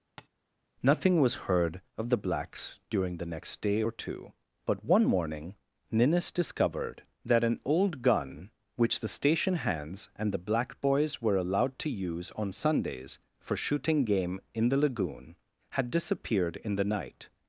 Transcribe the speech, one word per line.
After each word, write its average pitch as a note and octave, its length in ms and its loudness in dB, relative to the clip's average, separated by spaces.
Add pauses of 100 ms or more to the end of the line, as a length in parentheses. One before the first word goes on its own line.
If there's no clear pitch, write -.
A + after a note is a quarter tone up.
(800)
Nothing D#3+ 380 4
was B2+ 300 2
heard F2 320 2 (160)
of A2+ 120 -4
the A#2+ 80 4
Blacks E2 640 -6 (100)
during F#2 280 -2
the E2+ 80 -6
next E2 360 -8
day G#2 220 0
or A2 100 0
two, - 420 -10 (340)
but G#2 180 0
one F#3+ 220 4
morning E2+ 480 -2 (360)
Ninnis C#3+ 400 2
discovered D#2+ 720 -2 (220)
that A#2 200 4
an A#2 200 2
old D#3+ 380 0
gun, E2 480 0 (240)
which A#2 240 2
the - 160 -2
station D#3+ 400 0
hands F2+ 640 -4
and G#2+ 160 -2
the F2+ 140 -6
black A2+ 340 -2
boys C#3+ 420 0
were G#2+ 140 2
allowed F#2+ 420 0
to D#3 120 -4
use F2+ 440 -4
on G#2 160 -4
Sundays E2 680 0 (180)
for - 180 -2
shooting D3 480 0
game F#2+ 360 2 (120)
in A2+ 160 2
the C3 80 2
lagoon, F2+ 600 -2 (340)
had B2 220 -2
disappeared G2+ 720 0
in G#2 100 -2
the G2 100 0
night. G2 440 -4 (200)